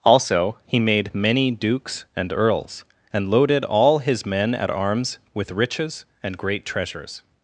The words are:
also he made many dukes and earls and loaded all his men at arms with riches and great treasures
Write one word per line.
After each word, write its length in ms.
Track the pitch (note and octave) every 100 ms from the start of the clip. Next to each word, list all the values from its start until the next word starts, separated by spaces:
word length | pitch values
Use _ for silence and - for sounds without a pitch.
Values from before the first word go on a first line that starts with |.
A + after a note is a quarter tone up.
also 540 | A#2 C3 - F2+ F#2 -
he 140 | _ B2
made 340 | A2 G#2+ G2+
many 380 | G2+ G#2 B2+ C3
dukes 540 | A2+ A2 C3 - - -
and 180 | - F2+
earls 520 | - A2 F2 - - - _ _
and 160 | G#2 F#2+
loaded 340 | A2+ C#3+ C#3+
all 360 | - G#2 C3 D#3
his 260 | C3+ A#2+
men 300 | G2+ G2 G#2+
at 140 | B2 F#2+
arms 500 | F#2 G2 A2 B2+ - _
with 180 | G#2 G2
riches 540 | F#2 A#2+ - D#3+ - - _
and 160 | G2+ F#2
great 260 | G2 G2+
treasures 580 | - G2+ F2+ D#2+ C#2+ - _ _